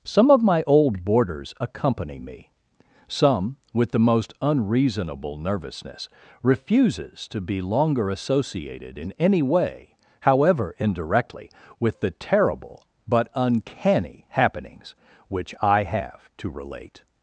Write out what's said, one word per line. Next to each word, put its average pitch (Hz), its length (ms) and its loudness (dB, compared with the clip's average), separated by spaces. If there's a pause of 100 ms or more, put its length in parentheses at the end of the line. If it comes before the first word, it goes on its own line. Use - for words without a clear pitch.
Some 254 280 4
of 262 100 8
my 175 240 2
old 139 400 4
boarders 92 540 0
accompany 95 600 -4
me, 64 320 -16 (580)
some, 127 480 2 (160)
with 117 180 0
the 127 80 0
most 117 420 2
unreasonable 101 960 -2
nervousness, 78 720 -8 (320)
refuses 131 880 0
to 107 120 -6
be 95 200 -4
longer 117 480 0
associated 73 880 -6
in 82 220 -10
any 180 240 2
way, 127 520 -2 (260)
however 139 580 2
indirectly, 95 720 -2 (280)
with 113 220 -2
the 95 100 0
terrible - 760 -2 (220)
but 117 280 0
uncanny 123 920 -2
happenings - 680 -4 (320)
which 92 340 -8
I 104 220 2
have 90 540 -8
to 101 120 -8
relate. 69 540 -14 (200)